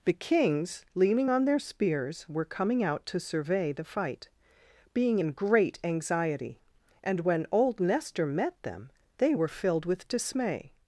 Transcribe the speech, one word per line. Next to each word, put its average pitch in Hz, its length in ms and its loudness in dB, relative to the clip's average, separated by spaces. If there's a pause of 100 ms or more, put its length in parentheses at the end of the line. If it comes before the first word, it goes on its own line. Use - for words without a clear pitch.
The 180 100 2
kings, 180 680 0 (120)
leaning 220 340 4
on 254 180 2
their 285 140 2
spears, 156 680 -2
were 156 160 -2
coming 226 380 -2
out 151 240 -2
to 185 120 -4
survey 160 540 -2
the 156 100 -8
fight, 151 460 -6 (640)
being 240 260 2
in 160 160 2
great 202 520 2
anxiety, 160 760 -2 (420)
and 185 200 -2
when 165 280 2
old 226 300 2
Nestor 185 460 0
met 185 360 -2
them 101 280 -10 (280)
they 294 160 4
were 160 160 2
filled 165 380 0
with 180 220 -2
dismay. 233 680 -2 (140)